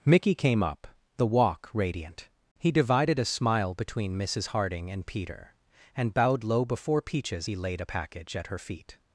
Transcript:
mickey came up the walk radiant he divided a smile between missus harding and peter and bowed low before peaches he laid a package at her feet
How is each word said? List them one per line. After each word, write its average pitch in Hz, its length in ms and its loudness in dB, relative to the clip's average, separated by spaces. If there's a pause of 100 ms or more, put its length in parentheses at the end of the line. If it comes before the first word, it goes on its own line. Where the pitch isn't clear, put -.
mickey 180 300 6
came 120 300 4
up 76 240 -4 (300)
the 123 100 2
walk 110 460 2
radiant 85 540 -4 (300)
he 170 140 2
divided 139 480 4
a 120 60 0
smile 110 500 0
between 101 420 -4
missus 95 300 -4
harding 90 420 -2
and 95 160 -6
peter - 480 -8 (420)
and 120 180 0
bowed 123 300 2
low 117 220 2
before 147 380 -2
peaches 98 440 -6
he 104 120 -4
laid 92 260 -4
a 87 40 -6
package 85 540 -8
at 85 120 -8
her 92 100 -8
feet - 400 -12 (160)